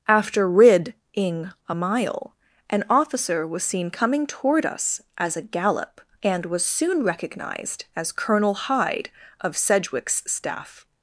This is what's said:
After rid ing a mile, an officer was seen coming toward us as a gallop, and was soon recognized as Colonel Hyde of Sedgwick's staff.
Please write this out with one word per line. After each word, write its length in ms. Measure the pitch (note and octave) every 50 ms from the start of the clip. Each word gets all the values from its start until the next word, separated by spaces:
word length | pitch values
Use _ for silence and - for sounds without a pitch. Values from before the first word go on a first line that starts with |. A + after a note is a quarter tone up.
| _
After 420 | - G#3+ G#3+ G#3 - - G#3+ G3 F#3
rid 440 | F3 G3 A#3 A#3+ G3 F3 E3 B3+ - _ _ _ _
ing 380 | G#3 G3 F3+ E3+ E3 D#3+ F#3 - _ _
a 80 | - E3+
mile, 600 | E3+ F3 F#3 G#3 B3+ G#3+ - - - - - _ _ _ _ _ _ _ -
an 140 | G#3+ G3+ - -
officer 580 | A3+ C#4 D#4 - - B3 - - E3+ E3 D#3+
was 160 | D#3+ E3 F3+ -
seen 280 | - - F#3 F3 F3
coming 360 | - - A#3 A3+ C4+ D4 D4
toward 380 | C#4+ - - - C4 D4+ D#4+ -
us 360 | - - - - - - - _ _ _
as 180 | - F3+ E3+ -
a 60 | E3
gallop, 600 | - - - E3+ F3+ G#3 F3 - - - _ - - _ _ _
and 240 | - G3+ F#3 F3 F3
was 200 | E3+ F3 F3 -
soon 380 | - - - D#4 F4 F#4 D#4+ A#3+
recognized 840 | F#3+ - - - D#3+ - G3 D3+ - - - - - - - - _ _
as 160 | E3 E3 -
Colonel 420 | - - - - G#3+ G#3 G#3 G#3 G3
Hyde 560 | G3 - - C4+ C4 F#3 D#3+ - - - - _ - - - _ _
of 160 | - F3+ C#3+
Sedgwick's 680 | - - - G#3 G3 F3 - - B2 - - - - -
staff. 580 | - - - - D3+ - - - - - - - _ _ _